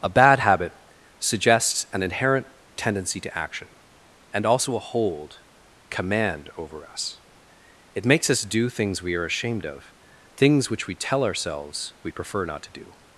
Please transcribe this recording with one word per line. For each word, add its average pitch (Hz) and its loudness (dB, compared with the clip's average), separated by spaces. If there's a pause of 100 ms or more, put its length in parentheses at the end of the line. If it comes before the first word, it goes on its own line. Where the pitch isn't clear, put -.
A - -2
bad 131 8
habit 92 2 (460)
suggests - 2
an 98 -2
inherent 127 0 (280)
tendency 98 -4
to - -8
action - -8 (680)
and 104 0
also 123 2
a 104 -4
hold, 85 -4 (500)
command 92 -2
over 78 -12
us. - -10 (720)
It 98 -6
makes 139 4
us 135 2
do 113 0
things 98 -2
we 87 -4
are 87 -2
ashamed 107 -4
of, 71 -14 (440)
things 139 4
which - -4
we 95 -6
tell - -2
ourselves 76 -6
we 82 -8
prefer - -6
not 78 -8
to - -20
do. - -20 (200)